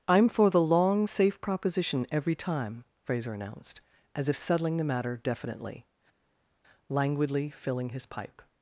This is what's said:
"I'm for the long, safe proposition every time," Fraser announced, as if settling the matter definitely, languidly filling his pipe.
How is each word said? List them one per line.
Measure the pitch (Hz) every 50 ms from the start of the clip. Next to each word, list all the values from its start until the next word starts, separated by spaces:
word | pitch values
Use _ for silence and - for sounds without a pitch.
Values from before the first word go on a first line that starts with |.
| _
"I'm | - 180 196 226 233
for | - - 214 196
the | 175 175
long, | 165 156 165 170 180 190 202 208 208
safe | 208 - - 196 202 - -
proposition | - 208 190 - - 190 - 185 175 - - 131 123 -
every | - 151 143 170 160
time," | - - 180 165 147 120 104 113 117 123 _ _ _
Fraser | _ - 127 120 113 120
announced, | 107 104 101 95 - - - - - - _ _ _ _ _ _ _
as | 147 139 139
if | 143
settling | - - - 175 165 165 160 160
the | 165 156
matter | 147 131 123 117 120 123
definitely, | 117 _ 127 120 - - 120 113 - 110 104 - 117 - _ _ _ _ _ _ _ _ _ _ _ _ _ _ _ _ _ _ _ _ _
languidly | 135 139 139 143 147 143 147 139 139 143 143 147
filling | - - - 139 127 127 127 123
his | 113 131 -
pipe. | _ - - 101 - _ - - _ _ _